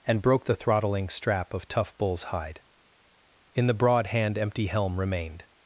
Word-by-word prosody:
And 110 -2 +2
broke 130 +4 +4
the 120 - +2
throttling 105 -4 0
strap - - -1
of - - -6
tough - - -2
bull's 90 -4 +1
hide. 80 -4 -7 0.9
In 125 -1 +2
the 125 - +4
broad 120 -1 +3
hand 105 -1 0
empty 105 0 -2
helm 95 -2 -1
remained. 90 -2 -4
105 Hz, 170 wpm, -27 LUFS, 95-115 Hz, 0.9 s, broke